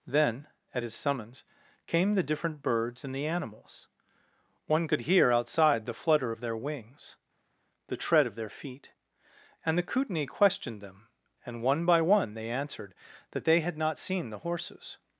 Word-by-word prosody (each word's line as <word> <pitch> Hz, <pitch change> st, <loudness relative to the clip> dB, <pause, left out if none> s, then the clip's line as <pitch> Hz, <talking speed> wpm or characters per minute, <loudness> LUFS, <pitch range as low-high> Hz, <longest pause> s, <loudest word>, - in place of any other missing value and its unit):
"Then, 145 Hz, -2 st, +1 dB, 0.3 s
at 125 Hz, -, -1 dB
his 120 Hz, -2 st, -3 dB
summons, 130 Hz, -4 st, -3 dB, 0.4 s
came 185 Hz, +5 st, +2 dB
the 190 Hz, -, +3 dB
different 155 Hz, 0 st, -3 dB
birds 120 Hz, 0 st, -1 dB
and 135 Hz, -1 st, -6 dB
the 140 Hz, +2 st, -3 dB
animals; 155 Hz, -10 st, -6 dB, 0.8 s
one 160 Hz, +2 st, +2 dB
could 135 Hz, -, +1 dB
hear 175 Hz, 0 st, +5 dB
outside 120 Hz, +1 st, +3 dB
the 120 Hz, -, -4 dB
flutter 150 Hz, -2 st, +2 dB
of 115 Hz, 0 st, -6 dB
their 115 Hz, -2 st, -3 dB
wings, 130 Hz, 0 st, -8 dB, 0.7 s
the -, -, -4 dB
tread 155 Hz, -5 st, +4 dB
of 115 Hz, -3 st, -7 dB
their 110 Hz, -2 st, -6 dB
feet; 135 Hz, -1 st, -12 dB, 0.7 s
and 160 Hz, +1 st, +1 dB
the 175 Hz, -, 0 dB
Kootenai 195 Hz, -, -1 dB
questioned 175 Hz, -, +1 dB
them, 100 Hz, +2 st, -16 dB, 0.4 s
and 120 Hz, -1 st, -8 dB
one 140 Hz, +7 st, +2 dB
by 170 Hz, -2 st, +6 dB
one 180 Hz, -, +3 dB
they 110 Hz, 0 st, -6 dB
answered 120 Hz, -7 st, -5 dB, 0.4 s
that -, -, -6 dB
they 165 Hz, +1 st, +6 dB
had 175 Hz, -1 st, -4 dB
not 155 Hz, 0 st, 0 dB
seen 185 Hz, -7 st, -1 dB
the 105 Hz, -2 st, -9 dB
horses. 170 Hz, 0 st, -6 dB
140 Hz, 170 wpm, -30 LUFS, 115-165 Hz, 0.8 s, by